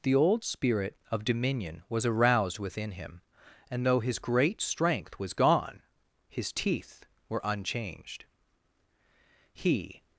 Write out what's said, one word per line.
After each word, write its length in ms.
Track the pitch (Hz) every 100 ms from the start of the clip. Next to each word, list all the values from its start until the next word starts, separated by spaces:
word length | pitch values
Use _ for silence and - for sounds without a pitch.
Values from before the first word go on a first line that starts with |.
The 120 | 131
old 280 | 135 165 226
spirit 540 | - - 123 107 98 _ _
of 120 | 107
dominion 600 | 107 117 127 135 87 82 -
was 200 | 113 117
aroused 500 | 110 120 120 98 104
within 360 | 98 - 107
him, 280 | 87 82 87 _ _ - - _
and 160 | 123
though 140 | 127 127
his 180 | 117 113
great 420 | - 120 151 -
strength 600 | - - 170 123 - -
was 140 | 98
gone, 500 | - 131 160 - - _ _ _ _ _
his 240 | - 107
teeth 500 | - 202 151 - - - _ _
were 140 | 110
unchanged. 800 | 104 104 95 117 101 80 - - - _ _ _ _ _ _ _ _ _ _ _ _
He 500 | - 185 120 85 - _